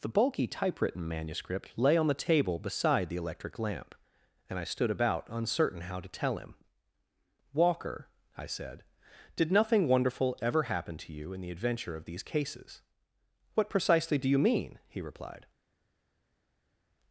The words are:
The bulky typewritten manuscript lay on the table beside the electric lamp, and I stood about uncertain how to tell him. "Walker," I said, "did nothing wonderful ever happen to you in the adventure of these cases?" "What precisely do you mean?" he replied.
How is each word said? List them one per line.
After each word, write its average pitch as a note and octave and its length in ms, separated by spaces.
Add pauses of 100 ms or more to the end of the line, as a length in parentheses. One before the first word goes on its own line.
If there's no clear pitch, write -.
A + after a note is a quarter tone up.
The C3+ 80
bulky G3+ 380
typewritten - 600
manuscript D#2+ 680
lay C#3 180
on D#3+ 120
the C#3+ 80
table C3+ 420
beside G#2 520
the E2+ 80
electric E2+ 420
lamp, G#2 340 (560)
and F#2 80
I F2+ 60
stood A2+ 260
about G2+ 400
uncertain A#2 520
how F#2 180
to F2+ 100
tell B2+ 280
him. G#1+ 180 (1000)
"Walker," D3+ 560 (260)
I D2+ 120
said, - 360 (520)
"did D#3+ 160
nothing G#3 360
wonderful B2+ 540
ever B2 220
happen E2+ 340
to - 160
you D2+ 200
in F#2+ 80
the F2+ 100
adventure F#2+ 440
of D#2+ 100
these E2+ 180
cases?" - 580 (720)
"What G#3 160
precisely E3 480
do C3 100
you C3+ 120
mean?" D#3 480
he - 140
replied. D2 440 (1700)